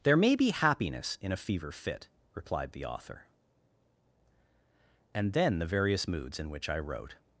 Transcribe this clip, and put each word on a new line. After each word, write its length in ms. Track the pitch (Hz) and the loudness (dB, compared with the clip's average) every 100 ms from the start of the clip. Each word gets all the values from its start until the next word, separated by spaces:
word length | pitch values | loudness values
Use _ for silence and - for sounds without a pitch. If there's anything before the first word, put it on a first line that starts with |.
"There 140 | 143 151 | 6 6
may 180 | 220 | 6
be 140 | 277 262 | 4 2
happiness 680 | - 156 139 85 62 - - | 4 2 2 -2 -4 -8 -6
in 100 | 98 | -4
a 60 | 92 | -2
fever 340 | - 92 73 | -2 -4 -4
fit," 360 | - - - - _ _ | -6 -6 -6 -12 _ _
replied 380 | - - 78 69 | -14 -4 -4 -4
the 140 | 69 | -8
author. 400 | 65 60 - 50 - _ _ _ _ _ _ _ _ _ _ _ _ _ _ _ _ _ _ | -8 -8 -12 -18 -18 _ _ _ _ _ _ _ _ _ _ _ _ _ _ _ _ _ _
"And 200 | 107 101 | -2 0
then 260 | 143 175 87 | 2 2 2
the 60 | |
various 420 | 82 98 101 98 - | 0 2 2 2 0
moods 320 | 82 65 71 | -4 -6 -8
in 100 | 76 | -8
which 200 | 73 - | -8 -6
I 100 | 78 | -6
wrote! 360 | 73 60 55 - _ _ | -4 -8 -10 -18 _ _